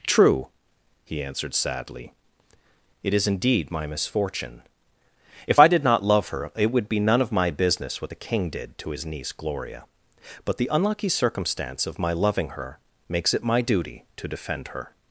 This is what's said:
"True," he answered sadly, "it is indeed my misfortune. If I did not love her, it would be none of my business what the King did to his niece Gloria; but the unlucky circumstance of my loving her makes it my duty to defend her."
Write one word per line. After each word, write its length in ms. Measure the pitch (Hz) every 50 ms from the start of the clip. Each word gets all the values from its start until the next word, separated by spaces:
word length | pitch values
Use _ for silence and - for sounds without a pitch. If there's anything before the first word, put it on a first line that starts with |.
| -
"True," 420 | - - - 196 139 82 65 127 - _ _ _ _ _ _ _ _ _ _ _
he 180 | - 80 76
answered 320 | 69 67 67 - - 71 -
sadly, 580 | - - 71 65 64 60 - 60 62 60 - _ _ _ _ _ _ _ _ - _ _ _ _ _ _ _ _ _ -
"it 100 | 98 98
is 140 | 101 -
indeed 420 | 104 98 92 107 127 127 95 73 -
my 160 | 82 78 78
misfortune. 760 | 76 76 73 - - - 107 101 92 - - - 60 60 - - _ _ _ _ _ _ _ _ _ _ _ _ _ - - -
If 160 | - - -
I 80 | 151
did 160 | 170 175 160
not 220 | 139 131 120 - 101
love 240 | 104 104 107 - -
her, 240 | - 67 71 76 _
it 160 | 113 107 113
would 160 | 127 123 107
be 140 | - 113 104
none 200 | 104 107 113 127
of 120 | 131 110
my 180 | 110 95 90 87
business 500 | 78 82 92 90 85 - 71 65 - -
what 100 | - -
the 140 | - _
King 280 | - - 120 107 92 82
did 260 | - - 80 78 - -
to 120 | - 80
his 140 | 76 71 78
niece 260 | 80 78 71 64 -
Gloria; 540 | - - 80 78 71 69 62 58 57 58 - _ _ _ _ _ _ _ - - - - _
but 140 | - 95 -
the 100 | 123 -
unlucky 380 | 143 156 190 208 208 - - 190
circumstance 800 | - - 131 117 - - 90 - - - 73 64 67 - -
of 120 | 92 - -
my 140 | 90 85
loving 360 | 85 85 95 104 101 98 82 71
her 300 | - 73 65 65 67 _ _ _ _ _ _ -
makes 240 | 87 85 - -
it 100 | - 113
my 200 | - 117 117 123
duty 420 | 120 - 113 92 78 - 58 58 - _ _
to 120 | - - 76
defend 380 | 76 - - - 80 67 65 -
her." 260 | - 64 60 - _ _ _ _